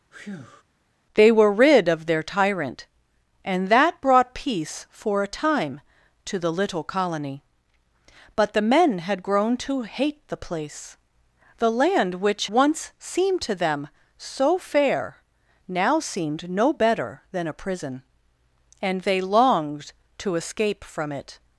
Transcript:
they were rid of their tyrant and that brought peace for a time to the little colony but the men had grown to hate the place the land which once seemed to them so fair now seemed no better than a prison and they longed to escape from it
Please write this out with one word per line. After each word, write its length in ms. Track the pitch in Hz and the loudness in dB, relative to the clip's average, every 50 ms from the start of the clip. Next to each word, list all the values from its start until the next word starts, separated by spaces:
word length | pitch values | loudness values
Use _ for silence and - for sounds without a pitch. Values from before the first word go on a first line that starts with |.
| _ _ _ - - 208 196 156 120 - - _ _ _ _ _ _ _ _ _ _ _ _ | _ _ _ -18 -16 -16 -16 -16 -16 -20 -20 _ _ _ _ _ _ _ _ _ _ _ _
they 160 | - 214 233 | 8 8 8
were 200 | 226 220 214 208 | 8 8 6 6
rid 360 | 202 202 254 302 302 233 175 | 6 6 6 8 8 6 6
of 180 | 170 165 160 160 | 4 0 -2 -2
their 180 | 160 160 156 156 | -2 -2 -2 -2
tyrant 640 | - - 196 190 202 202 180 147 127 - - - _ _ _ _ _ _ _ _ _ _ _ _ | -4 0 0 0 0 0 -2 -4 -6 -8 -10 -18 _ _ _ _ _ _ _ _ _ _ _ _
and 260 | 196 185 185 190 190 | -4 -4 -2 0 2
that 320 | 220 247 294 339 349 _ | 4 4 4 2 0 _
brought 340 | - 269 254 254 247 254 _ | 2 4 6 6 4 2 _
peace 500 | - - 294 233 170 156 - - - - _ | -8 -6 -4 -4 -4 -4 -6 -10 -14 -16 _
for 320 | _ - - 226 202 202 202 | _ -8 -4 -2 -2 -2 -2
a 40 | |
time 540 | 196 - - - 311 302 254 165 143 127 147 _ _ _ _ _ _ _ _ _ | -4 -6 -4 -2 0 0 0 -2 -4 -6 -12 _ _ _ _ _ _ _ _ _
to 120 | - - | -8 -6
the 140 | 185 165 170 | -2 -2 -2
little 320 | 165 180 202 202 - 165 151 | 0 -2 -4 -2 -4 -8 -8
colony 600 | - - 190 185 180 165 151 147 139 135 143 _ _ _ _ _ _ _ _ _ _ _ _ _ _ _ - - - _ | -6 -4 -4 -4 -2 -4 -6 -6 -8 -10 -12 _ _ _ _ _ _ _ _ _ _ _ _ _ _ _ -20 -20 -6 _
but 180 | - 208 208 - | 0 0 2 2
the 80 | 220 | 0
men 380 | 208 220 254 320 359 311 202 175 | 2 4 4 6 6 4 2 -2
had 240 | 160 190 202 185 185 | -4 -4 -6 -4 -2
grown 340 | 196 202 202 208 226 247 | 0 0 2 2 0 -2
to 240 | 247 - - 277 262 | -2 -2 -4 -4 -4
hate 440 | 233 196 - - 262 302 294 _ _ | -6 -8 -4 -2 -2 -2 -2 _ _
the 100 | _ 170 | _ -12
place 600 | - - - 180 160 151 151 - - - - - _ _ _ _ _ _ _ _ _ _ _ _ | -12 -8 -8 -8 -8 -8 -10 -12 -16 -18 -20 -20 _ _ _ _ _ _ _ _ _ _ _ _
the 140 | _ 233 226 | _ 0 0
land 440 | 226 233 269 349 403 320 202 180 180 | 2 2 2 2 4 2 0 0 -2
which 340 | 180 196 208 208 - - | -2 0 -2 0 -2 -6
once 460 | - 202 240 269 294 311 - - - _ _ | -2 2 2 2 2 2 -2 -8 -14 _ _
seemed 420 | - - - 349 370 392 381 339 | -18 -6 -2 -2 0 0 0 -2
to 140 | - - 202 | -4 -6 -4
them 340 | 170 180 156 151 143 143 - _ _ _ _ _ | -2 -2 -2 -2 -4 -8 -14 _ _ _ _ _
so 400 | _ - - - - 269 294 349 | _ -18 -16 -4 0 0 0 0
fair 640 | 370 - - - 294 285 262 180 139 110 90 - _ _ _ _ _ _ _ _ _ _ | 0 -4 -2 0 0 2 2 0 -2 -4 -8 -12 _ _ _ _ _ _ _ _ _ _
now 320 | - 185 180 185 233 294 330 | -8 -4 -2 0 0 0 0
seemed 500 | - - - 208 165 151 151 160 170 175 | -2 -6 -6 -6 -4 -4 -6 -8 -8 -6
no 220 | 180 196 226 294 | -2 0 0 0
better 520 | 311 - 220 226 226 180 131 110 123 - _ _ | 2 2 0 0 0 0 -4 -8 -10 -16 _ _
than 160 | - 180 170 | -8 -6 -6
a 60 | 156 143 | -6 -8
prison 500 | - - 196 185 180 - 135 127 131 _ _ _ _ _ _ _ _ _ _ _ _ _ _ _ _ | -8 -8 -8 -8 -6 -8 -10 -10 -12 _ _ _ _ _ _ _ _ _ _ _ _ _ _ _ _
and 200 | - 190 185 185 | -4 -4 -4 -2
they 200 | 180 202 190 185 | -2 -2 -2 -2
longed 720 | 190 190 202 220 254 269 226 170 151 147 147 147 147 - _ _ _ _ _ - | -2 2 2 4 4 4 2 2 0 -4 -8 -10 -14 -18 _ _ _ _ _ -8
to 160 | - 202 175 | -6 -4 -4
escape 480 | 165 - - - - 214 208 202 _ - | -4 -6 -8 -6 -4 -4 -4 -4 _ -12
from 280 | - - - 151 147 | -14 -10 -8 -8 -6
it 280 | 147 131 - - - _ _ _ _ | -8 -10 -12 -14 -20 _ _ _ _